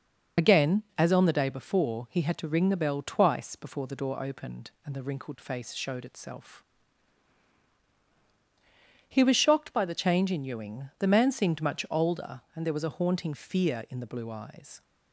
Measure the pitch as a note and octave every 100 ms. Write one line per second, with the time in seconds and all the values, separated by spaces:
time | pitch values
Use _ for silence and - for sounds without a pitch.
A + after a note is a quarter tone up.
0 | _ _ _ - D#3+ F3+ D3 G3+ - -
1 | E3+ F#3 F3+ D3+ C3+ B2+ - F#3+ C3+ A2+
2 | B2 F3+ D3 - D#3 D#3+ F#3+ F#3+ D3+ C#3+
3 | - - F3+ B2+ - - C3+ - C3 C3+
4 | C3+ C3 C3+ C3 B2 B2 A#2 _ D3 C3+
5 | C3 C3+ - C3+ - B2+ A#2+ - - B2+
6 | - - - - - - _ _ _ _
7 | _ _ _ _ _ _ _ _ _ _
8 | _ _ _ _ _ _ _ _ _ _
9 | _ - C4 B3+ - D4+ - A#3 F#3 E3+
10 | F#3 F3 F#3+ F3 C3+ A#2 G#2+ A2+ C#3 _
11 | F#3+ G#3 C4 C4 F#3 D#3+ D3+ - - D#3+
12 | E3 E3+ - B2 _ - E3 D3+ D#3 -
13 | F3+ F3+ E3 C#3 - F#3 F3+ A#2 - B2+
14 | A#2+ B2 A2+ A2 G#2+ - - - _ _
15 | _